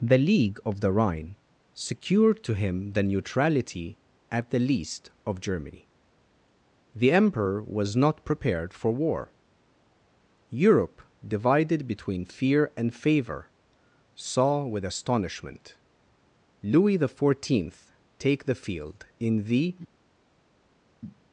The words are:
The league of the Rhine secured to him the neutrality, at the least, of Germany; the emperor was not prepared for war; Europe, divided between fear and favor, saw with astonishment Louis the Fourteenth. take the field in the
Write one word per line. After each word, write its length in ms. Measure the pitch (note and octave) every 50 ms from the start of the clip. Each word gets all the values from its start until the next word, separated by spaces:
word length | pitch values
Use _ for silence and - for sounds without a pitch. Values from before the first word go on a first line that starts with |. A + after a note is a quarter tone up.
| A#2+
The 140 | A#2 B2+
league 420 | C3 C#3 E3 A3 F#3+ A#2+ G2+ G2+ - _
of 140 | A2+ G2 G2+
the 120 | G#2 F#2+
Rhine 440 | F#2+ G#2+ A2+ G2+ E2+ D#2+ D#2 E2 G2 _ _ _ _ _ _ _ _
secured 680 | - - - A#2+ - - - F3+ G#3 A3 A3 G#3+ A3 -
to 100 | - A2
him 380 | G2 G#2+ F#2+ F2+ F#2 G2 G2+ G2+
the 100 | G#2 G2
neutrality, 960 | G2 G2 F#2+ - - - B2+ C#3 E3 D#3+ C3 A#2 - - F#2 E2+ E2 E2 _ _ _ _ _ _ _
at 180 | A2+ A#2+ A#2+ _
the 80 | -
least, 540 | A#2+ B2 B2 C#3 F#2+ D#2 - - - _ - _ _ _
of 120 | A2+ G2 F#2
Germany; 500 | - G2+ F#2 E2+ C#2+ C#2+ D#2 - _ _ _ _ _ _ _ _ _ _ _ _ _ _ _ _ _ _ _ _ _ _ _
the 160 | G#2+ A#2 C3
emperor 500 | D#3+ F#3+ G#3+ G#3 - A#2+ G2+ F#2+ G2 G#2
was 340 | G#2+ - F#2+ G#2+ G2+ G2+ G2+
not 300 | B2 C#3 D3+ D3+ - _
prepared 480 | - D3+ - - B2+ F#2 E2 E2 F#2 -
for 160 | - - A2+
war; 420 | A#2 C3 D#3+ D#3+ G#2+ C#2+ A#1+ - _ _ _ _ _ _ _ _ _ _ _ _ _ _ _ _ _ _ _ _ _ _ _ _
Europe, 540 | G#2+ B2 E3+ A3 G3 B2 F2+ - _ - - _ _ _ -
divided 600 | G#2 G#2+ G2+ A2 B2 C3+ D3+ D#3+ D#3 E3+ D3+ C#3
between 400 | A#2+ G#2 - - - G2 F2+ F2+
fear 460 | - - - C3 C3 C#3 D3 D3+ - _
and 200 | - A#2 A#2 -
favor, 560 | - - D#3 D#3 D3 A#2+ - D2+ C2+ - _ _ _ _ _ _ _ _ _ _ _ _ _ _
saw 500 | - - - - B2+ B2+ C#3 C#3+ D3 C#3+
with 180 | B2+ G#2+ G#2 F#2+
astonishment 920 | F#2 - - - - B2 A2+ F#2+ D#2+ - - - C#2 C2 - _ - - _ _ _ _ _ _ _ _ _ _ _ _ _ _ _ _ _ -
Louis 340 | G2+ A2+ E3 G3 G#3 G3
the 100 | F3+ D3
Fourteenth. 840 | B2 - - C#3+ C#3+ C#3 - - - C#3+ G#2+ E2 C#2+ - - _ _ _ _ _ _ _
take 280 | _ - C3+ C#3+ C#3 -
the 80 | C#3 B2
field 500 | - - - F#2 D#2 D2 D#2 - - - _ _ _
in 240 | A#2 A2+ A2+ A2 G2+
the 340 | G#2+ A#2+ B2+ D#3+ F3+ F3+ - E3+ _ _ _ _ _ _ _ _ _ _ _ _ _ _ _ _ _ _ _ _ _ _ _ - - - _ _ _